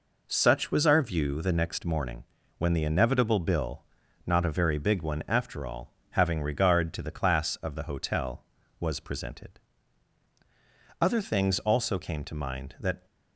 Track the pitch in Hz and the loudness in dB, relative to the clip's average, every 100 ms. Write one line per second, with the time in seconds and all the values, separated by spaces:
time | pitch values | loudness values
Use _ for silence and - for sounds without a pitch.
0 | _ _ _ - 120 135 - 156 151 156 | _ _ _ 2 4 4 2 2 4 4
1 | 131 87 73 73 90 85 82 - 85 80 | 4 0 0 0 0 0 0 -2 -2 -2
2 | 64 57 - _ _ _ 87 85 78 80 | -2 -8 -14 _ _ _ 2 2 2 4
3 | 117 123 113 107 90 82 60 64 _ _ | 4 4 2 2 2 0 0 -8 _ _
4 | _ _ - 87 87 78 85 76 87 98 | _ _ 0 2 2 0 0 2 0 0
5 | 80 76 - 117 - 78 64 58 62 _ | -2 -4 -2 -2 -2 -8 -8 -8 -12 _
6 | _ - 85 80 73 71 95 87 82 - | _ 0 2 2 -2 2 4 4 2 -6
7 | 76 - 92 82 - - 80 73 78 69 | -10 -2 0 0 -2 -6 -8 -6 -6 -6
8 | - 95 64 58 _ _ _ _ 82 73 | -4 -4 -4 -8 _ _ _ _ -4 -4
9 | - 71 60 - - - _ _ _ _ | -6 -8 -6 -10 -16 -20 _ _ _ _
10 | _ _ _ _ _ _ _ _ _ - | _ _ _ _ _ _ _ _ _ 0
11 | 175 226 - 101 95 92 107 117 - 92 | 2 2 0 2 2 2 2 0 0 -4
12 | - 78 73 78 69 65 67 - 95 87 | -2 -4 -4 -6 -4 -6 -10 -4 -4 -4
13 | _ _ _ | _ _ _